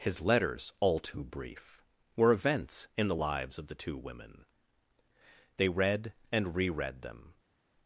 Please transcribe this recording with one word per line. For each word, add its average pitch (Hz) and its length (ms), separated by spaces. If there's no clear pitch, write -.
His 92 180
letters, 90 600
all 90 180
too - 260
brief, - 600
were 113 160
events 117 560
in 107 100
the 85 140
lives 71 400
of 76 80
the 76 80
two 73 240
women. 60 480
They 95 120
read 101 440
and 101 220
reread 73 480
them. 58 320